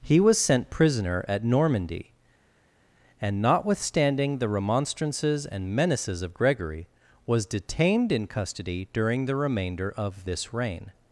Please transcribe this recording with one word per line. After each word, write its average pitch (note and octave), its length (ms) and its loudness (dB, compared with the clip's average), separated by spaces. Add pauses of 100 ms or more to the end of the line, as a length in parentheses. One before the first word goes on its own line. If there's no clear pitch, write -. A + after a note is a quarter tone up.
He D3+ 180 6
was G#3 200 6
sent B2 300 2
prisoner G#2+ 580 2
at G2+ 160 -2
Normandy; A#2 680 0 (1080)
and G2+ 200 -2
notwithstanding C#3+ 960 2
the A#2+ 100 0
remonstrances C#3+ 960 0
and F#2+ 300 -6
menaces A#2+ 480 0
of F2 100 -8
Gregory, F2 540 0 (400)
was A#2 180 2
detained G3 680 0
in A2 160 0
custody F#2 640 -6
during A#2+ 340 0
the C3+ 100 -2
remainder G2 600 -2
of G2 280 -6
this F2+ 280 -6
reign. A2+ 400 -6 (200)